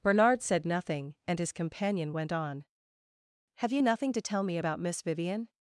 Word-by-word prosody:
Bernard 220 +5 +7
said 175 -9 +1
nothing 160 -5 -2
and 175 -1 0
his 170 - -1
companion 170 -1 -2
went 160 0 -3
on. 145 -4 -3 0.9
"Have 240 +1 -2
you 280 0 +4
nothing 255 +2 +3
to 225 - -1
tell 200 -2 -1
me 175 -3 -1
about 165 -2 -1
Miss 175 -1 -2
Vivian?" 180 +7 -3
175 Hz, 180 wpm, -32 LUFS, 160-215 Hz, 0.9 s, Bernard